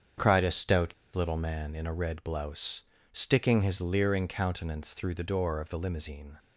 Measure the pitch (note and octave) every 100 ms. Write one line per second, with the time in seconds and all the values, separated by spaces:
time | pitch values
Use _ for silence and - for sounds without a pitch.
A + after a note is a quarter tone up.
0 | _ - A2 F#2+ F2+ - - F#2 E2+ -
1 | _ F#2 E2+ D#2+ D#2+ D#2 D2+ D#2 E2 D#2+
2 | E2 D#2+ E2 D#2 D2 D#2 - - _ _
3 | _ - - B2+ - A#2 G2+ F2+ F2 G2
4 | G2+ G2 F#2 - F#2 F2 E2+ D#2 - -
5 | F#2 F2 E2+ F#2+ F2 D#2 D2+ E2 F2+ D#2+
6 | D2+ C#2+ D2 D2+ _